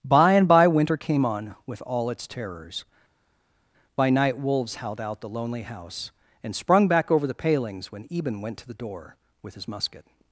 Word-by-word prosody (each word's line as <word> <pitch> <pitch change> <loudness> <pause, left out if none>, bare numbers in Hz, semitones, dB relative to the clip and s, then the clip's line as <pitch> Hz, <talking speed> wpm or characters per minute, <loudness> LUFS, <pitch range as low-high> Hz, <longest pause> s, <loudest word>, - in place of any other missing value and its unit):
By 150 +7 +7
and 195 -1 +6
by 170 0 +9
winter 155 -1 +2
came 145 -3 0
on 105 -3 -5
with - - -11
all 120 -1 -3
its 120 - -8
terrors. 90 -9 -10 1.1
By 130 -1 +3
night 135 0 +2
wolves 135 -4 -3
howled 110 0 -9
out 105 -1 -8
the 110 - -11
lonely 115 +1 -7
house, 95 -6 -11 0.3
and - - -9
sprung 195 +3 +4
back 165 -2 +2
over 155 -3 +3
the 130 - -6
palings 115 - -3
when 105 0 -14
Eben 140 -12 -5
went 110 +1 -9
to - - -17
the 120 - -13
door 110 -3 -12 0.2
with - - -16
his - - -12
musket. - - -6
125 Hz, 190 wpm, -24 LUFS, 110-155 Hz, 1.1 s, by